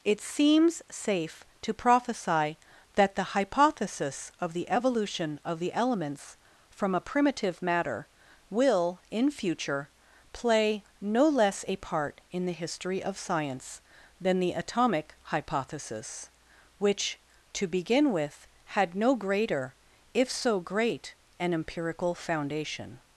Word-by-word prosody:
It 210 0 +3
seems 315 +7 +5
safe 175 -8 -3 0.2
to 220 -1 -3
prophesy 195 -12 +3 0.4
that 200 -1 +5
the 195 +1 -2
hypothesis 200 - +2
of 180 -2 -3
the 175 0 -4
evolution 210 - 0
of 170 -1 -4
the 175 0 -2
elements 180 - -2 0.3
from 200 -4 -1
a 175 - +1
primitive 250 - +1
matter 175 -3 -1 0.4
will, 190 -7 +3
in 245 +8 +2
future, 155 - -3 0.4
play 215 -3 +2 0.2
no 230 +9 +5
less 215 -10 +3
a 195 - -1
part 155 -6 -4
in 180 0 -3
the 180 - -2
history 180 +3 -5
of 195 0 -5
science 150 -9 -4 0.4
than 185 0 +2
the 180 -1 +1
atomic 170 -3 0
hypothesis, 140 -6 -5 0.5
which, 200 0 +1 0.3
to 200 - 0
begin 230 - +3
with, 150 -5 -3 0.2
had 190 -3 +1
no 235 +7 +4
greater, 195 - -1 0.4
if 255 +3 +3
so 230 -7 +1
great, 220 +6 -2 0.2
an 175 0 0
empirical 165 +2 -3
foundation. 150 -3 -4
190 Hz, 125 wpm, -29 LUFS, 165-225 Hz, 0.5 s, seems